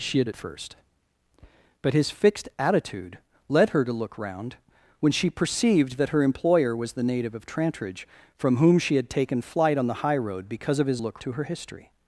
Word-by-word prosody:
She 130 Hz, +2 st, -1 dB
had 130 Hz, -4 st, +2 dB
at 110 Hz, -, -7 dB
first, -, -, -12 dB, 1.1 s
but 135 Hz, -, 0 dB
his 150 Hz, -2 st, +3 dB
fixed 205 Hz, 0 st, +2 dB
attitude 100 Hz, -, -1 dB, 0.3 s
led 160 Hz, +11 st, +5 dB
her 145 Hz, -5 st, +2 dB
to 120 Hz, -, -4 dB
look 115 Hz, -2 st, -7 dB
round, 105 Hz, +3 st, -9 dB, 0.4 s
when 150 Hz, -1 st, +4 dB
she 175 Hz, +4 st, +1 dB
perceived 165 Hz, -, +2 dB
that 145 Hz, -2 st, 0 dB
her 150 Hz, -2 st, +3 dB
employer 140 Hz, -2 st, +3 dB
was 115 Hz, 0 st, -6 dB
the 125 Hz, -, -4 dB
native 120 Hz, -2 st, -2 dB
of 115 Hz, -, -12 dB
Trantridge 115 Hz, -, -5 dB, 0.3 s
from 130 Hz, -3 st, +1 dB
whom 170 Hz, +6 st, +7 dB
she 155 Hz, -3 st, +1 dB
had 130 Hz, -3 st, 0 dB
taken 130 Hz, -2 st, -1 dB
flight 155 Hz, +2 st, +1 dB
on 130 Hz, -, +1 dB
the 120 Hz, -, -2 dB
high 150 Hz, 0 st, +1 dB
road 100 Hz, -7 st, -6 dB
because 140 Hz, +6 st, -3 dB
of 150 Hz, -, +2 dB
his 130 Hz, -4 st, -2 dB
look 115 Hz, -3 st, -7 dB
to 130 Hz, -, -7 dB
her 150 Hz, +4 st, -5 dB
history. 165 Hz, +1 st, -11 dB
135 Hz, 205 wpm, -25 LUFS, 115-155 Hz, 1.1 s, whom